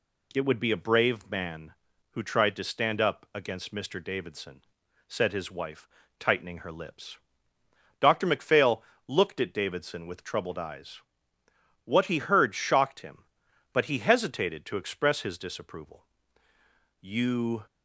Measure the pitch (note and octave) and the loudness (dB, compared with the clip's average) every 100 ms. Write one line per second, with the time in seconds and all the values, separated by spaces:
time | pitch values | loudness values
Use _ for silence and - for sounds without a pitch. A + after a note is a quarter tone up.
0 | _ _ _ C3+ C#3 A#2 A#2 G2 A2 A2+ | _ _ _ -2 0 0 0 -2 4 4
1 | A#2+ A2+ - G2+ F2 D#2+ D#2 _ _ _ | 4 0 -6 -6 -6 -8 -16 _ _ _
2 | _ - G#2 B2 G#2+ G2 F#2 - A2+ G#2+ | _ -10 -2 2 2 0 -8 -4 -4 2
3 | G#2+ - _ G#2 G2 F#2 - G#2 G2 F#2+ | 0 0 _ -12 -8 -10 -8 -8 -8 -10
4 | D#2+ F#2+ E2+ C#2+ - C2 _ _ _ _ | -6 -8 -8 -14 -18 -20 _ _ _ _
5 | _ - A2 G2 E2+ F2+ D#2+ D2+ - _ | _ 0 0 0 -6 -8 -10 -10 -20 _
6 | _ _ - G2+ F2 E2+ E2+ D#2+ D#2 - | _ _ 0 0 -2 -12 -12 -12 -14 -14
7 | - - _ _ _ _ _ _ _ _ | -18 -18 _ _ _ _ _ _ _ _
8 | C#3 D#3+ F#3 D3 - D#3 C3 A2+ _ _ | 4 4 2 0 6 6 6 4 _ _
9 | - C#3 G3 - G#2 - G2 F2+ - F2 | 0 2 2 2 -2 0 -2 -4 -8 -12
10 | E2+ F2+ - A2 F2+ F2+ D#2+ C#2+ - - | -10 -12 -4 -4 -4 -6 -8 -10 -16 -20
11 | _ _ _ _ _ _ _ _ - D#3 | _ _ _ _ _ _ _ _ 2 2
12 | G3 D#3+ - G3 B2+ - - C#3+ C3+ - | 4 -2 2 4 4 0 2 4 4 -4
13 | D#2 - _ _ _ _ _ B2+ A#2 C3 | -18 -18 _ _ _ _ _ -2 -2 -2
14 | G#2 A#3+ G3 - F#2 D#2+ - G2+ - - | 4 4 2 -4 -4 -4 -8 -8 -8 -2
15 | D3 D3 G#2 F2 F2+ - E2 E2+ D2+ - | 0 0 -6 -8 -10 -12 -12 -14 -16 -20
16 | _ _ _ _ _ _ _ _ _ _ | _ _ _ _ _ _ _ _ _ _
17 | F#2 A2 B2 B2 A#2 A2+ G#2+ _ | -6 -2 0 0 -2 -4 -8 _